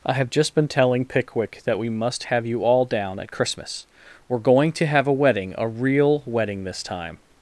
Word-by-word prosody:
'I -, -, 0 dB
have 135 Hz, -2 st, -1 dB
just 150 Hz, +2 st, +1 dB
been 155 Hz, -1 st, +3 dB
telling 130 Hz, -2 st, +2 dB
Pickwick 130 Hz, -1 st, -3 dB
that -, -, 0 dB
we 115 Hz, -, -4 dB
must 115 Hz, +2 st, -3 dB
have 120 Hz, -2 st, -1 dB
you 120 Hz, +1 st, -3 dB
all 125 Hz, +1 st, +4 dB
down 100 Hz, -5 st, -4 dB
at -, -, -12 dB
Christmas. -, -, -4 dB, 0.4 s
We're 125 Hz, -, -1 dB
going 130 Hz, +7 st, +4 dB
to 170 Hz, +1 st, 0 dB
have 145 Hz, -2 st, +3 dB
a 140 Hz, -, +4 dB
wedding 110 Hz, -10 st, +2 dB
a 115 Hz, -, -2 dB
real 140 Hz, +5 st, +2 dB
wedding 105 Hz, -5 st, -3 dB
this 90 Hz, -, -7 dB
time. -, -, -9 dB
125 Hz, 210 wpm, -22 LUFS, 115-140 Hz, 0.4 s, all